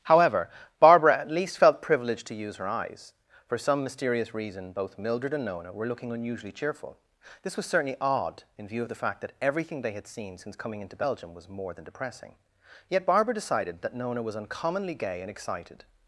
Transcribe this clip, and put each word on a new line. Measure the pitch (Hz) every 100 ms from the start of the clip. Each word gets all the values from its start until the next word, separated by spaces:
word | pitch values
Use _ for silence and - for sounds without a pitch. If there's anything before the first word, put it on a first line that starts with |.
However, | - 165 170 101 85 - - _
Barbara | 156 170 156 139
at | 147
least | 160 185 -
felt | 170 147
privileged | - 143 120 113 -
to |
use | 110 104 101
her | 98
eyes. | 110 - - - _ _ - _
For | 117
some | - 143
mysterious | 135 - 131 120 110
reason | 110 107 95 92
both | 92 98 -
Mildred | 107 120 139
and | 147
Nona | 113 87 87
were | 101 117
looking | 120 120
unusually | 117 117 113 104
cheerful. | - 147 - 67 - _ _ - -
This | 190 -
was | 190
certainly | 180 139 127
odd | 135 131 85 82 _ -
in | 101
view | 117
of | 117
the | 113
fact | 113 101
that | 104 _
everything | 135 151 160 151
they | 113
had | 104 -
seen | - 101 92
since | 104 -
coming | 117 107
into | 98 -
Belgium | 147 117 85
was | 85 85
more | 98 95
than | 85
depressing. | 82 - 131 - - _ _ _ - - _
Yet | 185 185
Barbara | 190 220
decided | 214 - 117 90 85
that | -
Nona | 120 123 120
was | 113 107
uncommonly | 104 - 165 185 190
gay | 143 101 90
and | 95
excited. | - - 90 82 69 - _